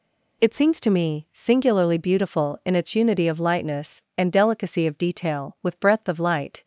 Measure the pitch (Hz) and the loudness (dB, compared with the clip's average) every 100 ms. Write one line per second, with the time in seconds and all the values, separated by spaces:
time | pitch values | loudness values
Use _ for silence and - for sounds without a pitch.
0 | _ _ _ _ 226 - 302 320 220 185 | _ _ _ _ 0 4 2 2 0 2
1 | 165 151 - - - 254 254 202 170 165 | 0 -4 -10 -8 0 2 4 2 2 0
2 | 180 185 190 165 147 143 - 180 165 214 | 0 0 0 -2 -4 -4 -2 -2 0 0
3 | 233 196 165 156 170 175 151 143 143 - | 2 2 0 0 -2 -2 -4 -6 -8 -16
4 | _ - 180 196 214 220 180 - 160 151 | _ -4 0 2 2 0 -4 -2 -2 -2
5 | 175 - 165 147 139 - 180 - 202 220 | -4 -4 -4 -4 -8 -6 -6 0 2 2
6 | - 165 170 160 139 - | -2 -2 -2 -2 -4 -14